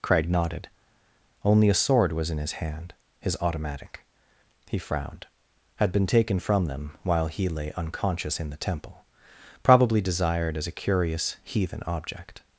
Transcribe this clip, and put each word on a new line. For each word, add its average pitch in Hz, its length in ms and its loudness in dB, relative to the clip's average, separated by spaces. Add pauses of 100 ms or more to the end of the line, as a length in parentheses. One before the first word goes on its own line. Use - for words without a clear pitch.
Craig 82 280 2
nodded. 85 400 -2 (720)
Only 107 260 6
a 101 40 4
sword 104 380 2
was 80 180 -2
in 80 80 -2
his 76 160 -4
hand; 80 400 -8 (260)
his 87 220 -4
automatic, 78 640 -6 (640)
he - 80 -2
frowned, - 500 -6 (500)
had 98 160 2
been 98 140 2
taken 107 340 4
from 98 260 2
them 71 360 -6
while 82 260 2
he 92 200 -2
lay 76 280 -4
unconscious 85 640 -4
in 78 100 -4
the 71 60 -8
Temple, - 480 -6 (580)
probably 120 380 6
desired 85 560 0
as 76 100 -4
a 85 60 -8
curious 87 720 0
heathen - 420 -2
object. - 560 -8 (160)